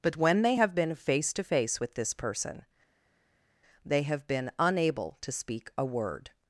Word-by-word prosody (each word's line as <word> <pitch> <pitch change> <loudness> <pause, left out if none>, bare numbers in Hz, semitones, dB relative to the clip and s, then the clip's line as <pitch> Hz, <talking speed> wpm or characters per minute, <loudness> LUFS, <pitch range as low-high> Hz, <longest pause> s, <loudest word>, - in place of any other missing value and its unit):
But 165 -1 0
when 165 +5 +5
they 235 +2 +5
have 220 -6 +4
been 165 -2 +1
face 145 +2 +1
to 200 - -3
face 115 -10 +1
with 120 0 -5
this 115 -3 -1
person, - - -5 1.2
they 145 0 +2
have 145 -1 -3
been 130 -2 -2
unable 170 -2 +2
to 135 - -7
speak 115 -3 -6
a - - +1
word. 120 -4 -5
150 Hz, 175 wpm, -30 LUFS, 130-170 Hz, 1.2 s, when